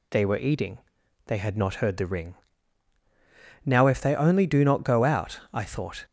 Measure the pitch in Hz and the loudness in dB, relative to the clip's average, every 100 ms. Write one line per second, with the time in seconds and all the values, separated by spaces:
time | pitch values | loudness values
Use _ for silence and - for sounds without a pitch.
0 | _ 113 98 104 135 147 92 98 _ _ | _ 0 2 0 -2 -2 -4 -8 _ _
1 | _ _ - 107 104 101 95 - 104 92 | _ _ -6 -4 -2 -2 -2 0 -4 -2
2 | 90 92 82 90 _ _ _ _ _ _ | -4 -4 -8 -16 _ _ _ _ _ _
3 | _ _ _ _ - - 139 123 135 127 | _ _ _ _ -20 -10 0 4 4 4
4 | - 151 156 190 180 143 143 139 - 117 | -2 2 2 4 2 4 4 2 2 2
5 | 131 123 - - - - 95 - 92 - | 2 0 -4 -14 -10 -10 -8 -8 -8 -12
6 | - | -16